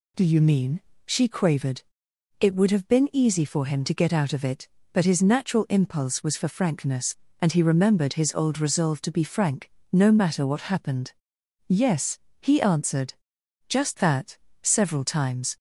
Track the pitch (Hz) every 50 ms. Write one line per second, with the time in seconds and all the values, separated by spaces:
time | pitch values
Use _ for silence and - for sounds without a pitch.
0 | _ _ _ - 190 160 160 156 156 156 151 135 127 131 151 185 _ _ - -
1 | _ - - - 254 226 - - 208 175 147 135 - 135 127 - _ _ _ _
2 | _ _ _ _ _ _ _ _ - 202 190 185 196 190 202 202 185 _ 240 254
3 | 277 285 - 277 254 233 185 170 151 - - 151 135 135 143 139 135 - 165 -
4 | 175 160 170 160 143 135 151 135 139 131 131 _ - _ _ - _ _ - 190
5 | 165 185 185 170 190 190 233 269 262 - - 226 202 _ 196 196 180 - - 151
6 | 131 127 - - - 156 147 - - 156 - - 190 170 147 - - 139 131 127
7 | - - - _ - - _ _ - 165 - 175 165 165 160 165 196 220 220 170
8 | 143 135 - 156 156 151 - 170 160 156 147 147 151 147 - 175 165 156 156 -
9 | - 175 160 175 156 - - - 208 156 135 - - _ _ - _ _ - 180
10 | 196 214 214 214 202 165 139 - 143 131 143 156 - - 190 170 _ 151 131 127
11 | 127 - _ _ _ _ _ _ _ _ _ _ _ _ 185 190 262 254 185 135
12 | - - - _ _ _ _ _ - - 285 285 - 208 170 147 - - - 135
13 | 131 127 - _ _ _ _ _ _ _ _ _ _ _ - 254 285 - - -
14 | 196 165 139 131 - - - _ _ - - _ - - - - 208 170 156 143
15 | 131 - - 156 139 131 127 127 127 - - _